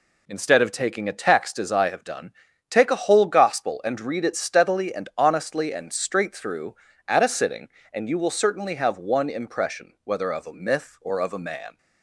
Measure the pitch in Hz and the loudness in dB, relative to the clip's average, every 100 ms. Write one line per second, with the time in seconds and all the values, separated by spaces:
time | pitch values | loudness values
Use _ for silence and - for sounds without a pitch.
0 | _ _ _ 101 - 131 117 - 123 110 | _ _ _ -10 4 6 6 0 -6 -4
1 | 101 95 - 151 - - 92 101 95 90 | -6 -2 4 4 2 -8 -2 0 0 -2
2 | - 69 - _ _ _ _ 226 247 247 | -12 -12 -14 _ _ _ _ 4 4 2
3 | - 208 190 165 117 - 98 73 113 117 | 6 6 6 6 6 4 -6 -4 -4 -4
4 | 113 170 165 - - 175 175 185 190 - | -4 -2 -2 -4 2 4 4 0 -4 -8
5 | 98 - 147 156 - 156 156 87 82 - | -10 2 2 2 -4 -4 -4 -6 -8 -8
6 | - 190 - - 107 82 82 _ _ _ | -2 -2 -2 -6 -8 -6 -8 _ _ _
7 | - 127 240 - 92 58 67 _ _ - | 0 2 2 0 -2 -2 -14 _ _ -8
8 | 110 170 165 - 208 196 196 147 127 92 | -4 -2 -2 0 -2 -2 -8 -2 -2 -2
9 | 90 135 143 113 117 - 95 - - _ | -2 0 0 -6 -8 -4 -4 -6 -16 _
10 | - 101 92 82 80 78 90 143 - _ | -6 -4 -2 -4 -8 -10 -4 -4 -4 _
11 | 92 95 90 95 85 73 107 _ _ _ | -6 -4 -4 -6 -8 -10 -12 _ _ _